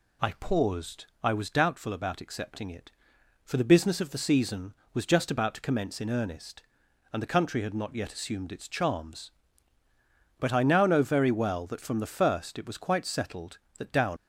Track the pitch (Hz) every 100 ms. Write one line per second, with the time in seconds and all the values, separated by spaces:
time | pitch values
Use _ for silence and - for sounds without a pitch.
0 | _ _ 117 - - 180 113 87 80 -
1 | - _ 117 107 104 147 165 147 113 92
2 | 95 - - - - - 101 85 - _
3 | _ _ _ _ - 127 117 170 196 -
4 | 170 139 - 143 110 98 92 - _ 123
5 | - 170 - 117 110 - - 123 95 -
6 | 107 120 104 80 - - _ _ _ _
7 | _ 113 110 175 170 123 104 104 104 120
8 | 98 - - 101 92 95 - - 170 87
9 | 80 82 - _ _ _ _ _ _ _
10 | _ _ _ _ 127 127 131 175 196 160
11 | 131 143 131 110 110 87 90 - - 113
12 | 107 - 170 90 - - - - - 180
13 | - - 120 90 85 - _ _ - 139
14 | 113 87